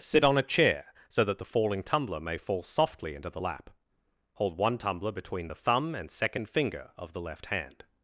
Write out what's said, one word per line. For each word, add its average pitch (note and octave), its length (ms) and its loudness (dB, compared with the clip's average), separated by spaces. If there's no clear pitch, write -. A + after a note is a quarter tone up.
Sit D3+ 220 4
on C#3 120 8
a C#3 60 6
chair, G#2 440 2
so A2 160 4
that G2 140 -2
the A2+ 40 -10
falling G#2 400 0
tumbler G#2 380 0
may E2 160 -4
fall F#2 260 -4
softly F2+ 500 -2
into D2 160 -8
the E2 120 -8
lap. F2 320 -6
Hold F#2+ 200 -2
one A2 220 2
tumbler G2 340 -4
between F2+ 380 -8
the F2 80 -10
thumb C#3 400 0
and F#2+ 160 -10
second A2+ 380 -4
finger G2 480 -2
of F2+ 160 -12
the F#2 80 -8
left D#2+ 240 -10
hand. D#2+ 400 -6